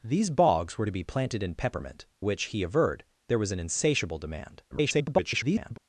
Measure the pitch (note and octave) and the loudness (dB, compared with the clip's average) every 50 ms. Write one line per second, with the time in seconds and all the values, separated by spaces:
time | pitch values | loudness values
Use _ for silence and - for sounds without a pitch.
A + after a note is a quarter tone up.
0 | - A2+ C#3 G3 A3 F#3+ C#3+ B2 F3 D3+ F2 D#2+ F2 F2 - - A2 G#2 F#2+ F#2+ | -2 0 0 2 2 2 6 6 6 8 6 4 2 -2 -4 -2 -2 0 0 -2
1 | E2+ - - C3+ C3 B2+ - G#2 G2+ F2 D#2+ - - - - D2 C#2 C2 A#1+ - | -6 -2 -2 -2 -2 -2 -2 -2 -4 -4 -4 -2 -4 -2 -2 -4 -8 -8 -12 -16
2 | - _ _ _ F#2+ G#2 G2+ - - - - G#2 F2+ E2 G#2 D#3 D#3 F#2+ D2 - | -20 _ _ _ -2 -2 -2 -2 -4 -4 -2 -2 -2 0 2 2 2 2 0 -4
3 | - _ _ _ _ - A#2+ A2 G#2+ F#2+ F#2+ F2+ - E2+ - - - D#3 C#3+ - | -10 _ _ _ _ 0 0 2 2 0 -2 -4 -4 -4 -2 0 2 2 2 2
4 | - E2+ E2 D2+ D2+ D2+ D#2 D2+ - - - - _ _ - - D3+ C3+ - D3+ | 0 -2 -6 -6 -6 -8 -8 -10 -10 -14 -18 -20 _ _ -2 0 0 2 2 0
5 | C#3+ - C#3+ F#3+ D#3+ - - - A2+ C3+ F#3+ A3+ - - A2+ - _ | 0 2 2 2 2 2 -2 -2 0 0 0 0 -2 -6 -12 -14 _